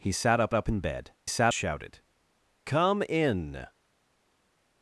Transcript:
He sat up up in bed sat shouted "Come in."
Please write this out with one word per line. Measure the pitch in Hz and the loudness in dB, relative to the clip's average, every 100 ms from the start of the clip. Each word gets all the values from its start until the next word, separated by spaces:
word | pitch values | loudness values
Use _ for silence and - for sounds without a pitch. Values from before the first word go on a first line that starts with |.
He | 101 | -2
sat | 90 117 117 | 0 2 2
up | 107 | 2
up | 113 - | 0 0
in | 107 | -2
bed | 85 64 - _ - | -2 -6 -10 _ -8
sat | - 117 | 2 2
shouted | - 92 73 - - _ _ _ _ _ _ | 2 -4 -4 -10 -20 _ _ _ _ _ _
"Come | - 147 185 208 | -2 2 2 2
in." | - 160 151 95 76 69 62 _ _ _ _ _ _ _ _ _ _ _ | 0 2 2 0 -4 -10 -14 _ _ _ _ _ _ _ _ _ _ _